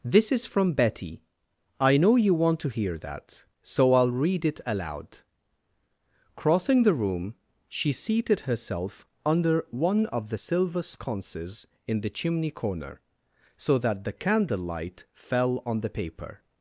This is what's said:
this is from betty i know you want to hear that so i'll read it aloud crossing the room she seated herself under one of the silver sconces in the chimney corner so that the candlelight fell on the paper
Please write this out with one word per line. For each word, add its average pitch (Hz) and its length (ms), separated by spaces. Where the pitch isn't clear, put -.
this 165 280
is 240 140
from 190 280
betty 107 480
i 135 180
know 190 180
you 208 180
want 165 280
to 143 80
hear 101 320
that - 460
so 127 300
i'll 127 180
read 160 340
it 151 200
aloud 87 540
crossing 185 480
the 214 100
room 98 420
she - 240
seated 220 500
herself 104 640
under 160 460
one 190 360
of 110 220
the 107 80
silver 175 480
sconces 95 840
in 110 140
the 104 80
chimney 160 420
corner 82 500
so 135 220
that 107 260
the 107 80
candlelight 92 1000
fell 123 520
on 113 160
the 107 80
paper - 540